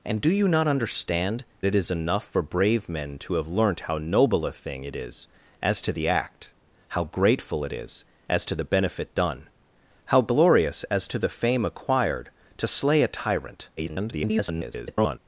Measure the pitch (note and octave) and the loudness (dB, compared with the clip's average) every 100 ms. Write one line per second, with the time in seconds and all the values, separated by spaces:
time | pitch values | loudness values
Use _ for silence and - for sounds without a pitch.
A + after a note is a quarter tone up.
0 | - G#2 D3 G3+ G3 D#3+ D#3 C#3 A2+ - | -4 0 2 2 2 4 2 0 0 -4
1 | - E2+ F#2 A#2 - _ G2 G2+ F2+ E2+ | -2 0 0 -2 -8 _ 2 2 2 -2
2 | D#2+ G2+ - F#2+ D#2 F2+ G2+ A#2 - D#2+ | 0 -2 0 -2 0 0 2 2 -2 -6
3 | D2 C#2+ - E2+ D#2 F#2 A2 F2 - D#2 | -6 -10 -2 -2 0 2 2 0 -4 -4
4 | D#2 G2+ C3 F#2+ D2+ - D2+ C2+ C#2 C#2 | 2 4 4 2 -2 -6 -10 -8 -8 -8
5 | B1 - - _ _ _ G2 G#2+ - D#2+ | -6 -8 -10 _ _ _ -2 0 -2 -2
6 | D#2 F2 - _ - _ _ _ _ - | 0 0 -2 _ -20 _ _ _ _ -4
7 | D#2+ - G2+ B2+ - D#2 C#2+ A#1+ A1+ - | -4 2 2 2 -2 -4 -4 -6 -8 -10
8 | - _ - F2 - D#2+ D#2+ G2 F#2+ - | -12 _ -2 0 0 -2 2 2 2 -2
9 | D#2 - F2+ C2+ - _ _ _ _ _ | -4 0 0 -2 -14 _ _ _ _ _
10 | - C3 A#2 B2 F3 A#2+ D2+ - - G2 | 2 2 4 4 6 6 4 -2 -2 -2
11 | - A#2 F#2+ - A#2+ B2+ F#2+ - - C3 | 0 -2 -2 0 0 0 -2 -4 -2 0
12 | G2 C2 - _ _ - A2+ - C#3 D#3 | 2 -2 -8 _ _ -6 -2 0 2 2
13 | A#2+ - A#2 F#2 B1 - - - D#2+ D#2+ | 2 -2 -2 -2 -4 -12 -12 -8 -6 -4
14 | A2 D2+ F2+ A3 G2+ E2 A#1+ B1 A#1 - | -4 -2 0 0 0 -4 -6 -8 -6 0
15 | F#2 B1+ | 0 0